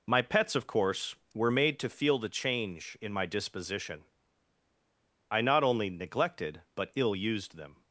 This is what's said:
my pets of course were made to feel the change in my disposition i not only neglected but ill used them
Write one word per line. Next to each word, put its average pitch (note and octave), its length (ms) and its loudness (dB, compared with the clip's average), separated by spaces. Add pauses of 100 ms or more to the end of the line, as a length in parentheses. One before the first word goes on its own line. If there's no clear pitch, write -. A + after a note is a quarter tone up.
my B2 140 4
pets G#3 340 2
of C3 120 0
course G2 480 2 (200)
were A#2 160 4
made C#3 320 2
to B2 80 -2
feel C#3+ 300 2
the A2 100 -4
change G#2+ 720 -4
in G#2 120 -8
my F#2+ 120 0
disposition F2+ 800 -6 (1300)
i A2 100 2
not C#3 220 4
only A2+ 280 2
neglected F2 720 -4 (120)
but G2 200 -6
ill A#2+ 200 2
used G2+ 420 -4
them D2 340 -16